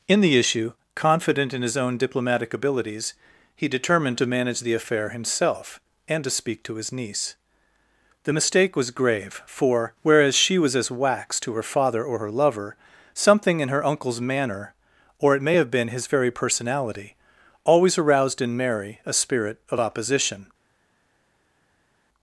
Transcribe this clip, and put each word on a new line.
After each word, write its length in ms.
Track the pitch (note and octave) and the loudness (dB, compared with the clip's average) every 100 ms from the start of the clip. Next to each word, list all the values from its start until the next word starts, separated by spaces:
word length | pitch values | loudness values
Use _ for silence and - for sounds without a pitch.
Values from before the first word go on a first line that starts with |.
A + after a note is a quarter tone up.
| - | 4
In 140 | G3+ | 4
the 160 | F#3 B2+ | 6 6
issue, 360 | A2+ A#2 A#2 - _ | 4 -2 -4 -10 _
confident 580 | - D#3 D#3+ - C#3 C3+ | -2 2 2 2 0 -2
in 80 | C3 | -4
his 160 | B2 C3+ | -4 -2
own 200 | B2+ B2 | -2 -2
diplomatic 560 | B2+ C3+ B2 A#2+ A#2 | -2 -2 -2 -2 -2
abilities, 600 | A#2 C#3 C3 G#2+ G#2+ - - _ _ _ | -4 -2 -2 -4 -8 -10 -12 _ _ _
he 120 | _ D3 | _ -4
determined 500 | B2+ - E3+ C#3 A#2+ | -4 2 2 2 -2
to 80 | |
manage 360 | B2 B2 B2 A#2 | -2 0 -2 -4
the 120 | A#2+ | -2
affair 360 | A2+ - A2 G#2+ | -4 -2 -4 -4
himself 720 | A#2 A2+ - E3+ A2 - - _ _ - | -8 -8 -2 -2 -2 -10 -20 _ _ -6
and 160 | D#3 | -4
to 60 | C3+ | -2
speak 340 | - - A2 | -4 -6 -8
to 120 | - | -10
his 160 | A2 G#2+ | -10 -8
niece. 440 | B2+ A2+ G2+ - - _ _ _ _ _ _ _ _ | -8 -8 -8 -10 -12 _ _ _ _ _ _ _ _
The 100 | - | -4
mistake 440 | D3+ - F#3 F#3+ D3+ | -2 2 2 2 0
was 140 | B2 | -4
grave, 520 | A#2+ B2+ G#2+ F#2+ - - | 0 0 0 -4 -16 -18
for 480 | - C#3 A#2+ A2+ _ | -2 0 0 -2 _
whereas 320 | D#3+ D3+ C#3+ | 4 6 6
she 240 | B2+ - F#3 | 4 2 4
was 180 | D3 B2+ | 2 2
as 160 | A2 | -2
wax 480 | B2 C3+ A2 - - | -2 -2 -2 -6 -6
to 120 | - | -4
her 80 | A2+ | -6
father 420 | - D3 C3 A2+ | -2 0 0 0
or 140 | C3+ A2+ | -4 -4
her 140 | G#2+ | -4
lover, 440 | A2+ D3 G#2 G2+ - _ - _ | 0 0 0 -10 -12 _ -20 _
something 460 | - - G#3 G3 E3 | 0 4 4 4 0
in 80 | C3 | 0
her 160 | C#3 | 0
uncle's 360 | C#3+ D3 C3 A#2 | 0 -2 -4 -4
manner, 540 | B2 C3+ C3+ G2 G2+ _ _ _ _ _ | -4 -2 -4 -6 -12 _ _ _ _ _
or 160 | C#3+ C#3 | 2 2
it 60 | |
may 140 | C#3 | 2
have 180 | F3 B2+ | 2 2
been 180 | B2+ A#2 | 0 -2
his 180 | B2 A#2 | -4 -2
very 240 | C#3 B2 | 0 0
personality, 840 | - B2 - A#2+ C#3 B2 G2+ G2+ _ _ _ _ _ | -2 -2 -2 -2 -4 -4 -8 -14 _ _ _ _ _
always 340 | - E3+ F3+ F3+ | 4 6 6 2
aroused 440 | D3+ C#3 C3+ - | 4 4 2 -2
in 160 | A#2+ A#2+ | -4 -2
Mary 420 | B2+ A2 G2+ A2 - | -2 -2 -6 -12 -6
a 80 | |
spirit 460 | - - C3 G#2 - _ | -4 -2 -2 -2 -6 _
of 120 | B2 | -2
opposition. 680 | A2 A#2+ A2+ C#3 - G2 G2 _ _ _ _ _ _ _ _ _ _ _ _ _ _ _ _ _ | -2 -4 -2 -2 -2 -8 -18 _ _ _ _ _ _ _ _ _ _ _ _ _ _ _ _ _